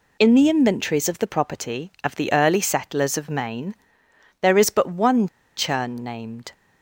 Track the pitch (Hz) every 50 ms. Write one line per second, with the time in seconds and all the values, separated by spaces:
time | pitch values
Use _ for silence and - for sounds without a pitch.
0 | _ _ _ _ 220 226 233 262 285 302 320 311 269 220 190 - - - 160 147
1 | - - 170 - 220 - - 156 147 - - - - 123 117 127 156 190 _ _
2 | - 143 - - 151 - - 147 147 156 175 208 196 - - 139 - _ - 143
3 | 143 139 - 156 147 151 151 143 123 113 113 117 143 185 214 _ _ _ _ _
4 | _ _ _ _ _ _ _ _ - 185 190 202 214 - _ 214 - - 175 175
5 | 214 247 262 240 208 175 _ _ _ _ _ - - - 143 131 123 120 123 120
6 | 120 120 120 113 113 113 113 117 123 - _ _ _ _ _ _